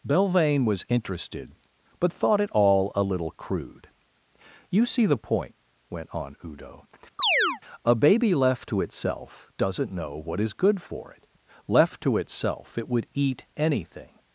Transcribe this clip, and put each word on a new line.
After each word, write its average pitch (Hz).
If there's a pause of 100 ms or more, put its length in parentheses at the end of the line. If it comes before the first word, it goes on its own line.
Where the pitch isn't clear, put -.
Belvane 156
was 107
interested, 85 (460)
but 170
thought 113
it 208
all 98
a 101
little 90
crude. - (800)
"You 220
see 233
the 147
point," - (360)
went 82
on 71
Udo. 69 (1000)
"A 120
baby 190
left 127
to 101
itself - (100)
doesn't 104
know 78
what 82
is 107
good 196
for -
it. - (420)
Left 139
to 120
itself -
it 113
would 120
eat 139 (100)
anything. 120 (160)